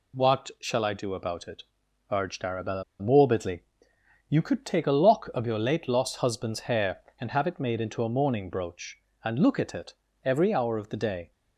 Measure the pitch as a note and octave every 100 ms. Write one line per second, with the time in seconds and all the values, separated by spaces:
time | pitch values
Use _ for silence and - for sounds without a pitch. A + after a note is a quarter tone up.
0 | _ C3 C3 C3+ - - - A#2+ G#2+ G2+
1 | G2+ F#2 F2+ E2+ - E2+ - _ _ _
2 | _ G2+ F#2+ - F#2 F#2 F#2 G2 F#2+ -
3 | G2+ C#3+ C#3 A2+ G2 F2 _ _ _ _
4 | _ _ _ D3 - C4 - F3+ D3 C#3
5 | F#3+ A3 - B2+ A#2 G#2+ A#2 - - B2
6 | - - C3 A2 A2+ A2 - A#2 G2 F2+
7 | - _ B2 C#3+ D#3 - B2+ A2+ A2 -
8 | A#2 B2 C#3+ A2+ F#2 F#2 F2 - - -
9 | _ _ A2+ A#2 B3+ - A#2 F#2 - -
10 | _ _ C3 C3 G3 F3 A#2+ A2 G2+ A#2
11 | A2 F#2 E2 _ _